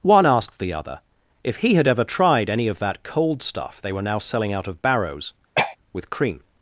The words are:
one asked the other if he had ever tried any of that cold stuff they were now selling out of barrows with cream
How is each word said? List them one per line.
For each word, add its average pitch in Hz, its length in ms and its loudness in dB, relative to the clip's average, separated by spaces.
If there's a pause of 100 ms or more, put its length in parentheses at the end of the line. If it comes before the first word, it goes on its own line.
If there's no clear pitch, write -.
one 196 240 6
asked 123 320 2
the 90 160 -4
other 78 260 -10 (440)
if 123 140 -4
he 233 180 2
had 151 120 4
ever 120 160 2
tried 131 460 2
any 113 180 0
of 104 120 -4
that 98 240 -4
cold 156 380 -2
stuff - 400 -10
they 98 100 -6
were 95 100 -4
now 104 160 -2
selling 107 340 -2
out 98 160 -4
of 90 140 -10
barrows 92 500 -2 (600)
with - 160 -8
cream 92 340 -6 (180)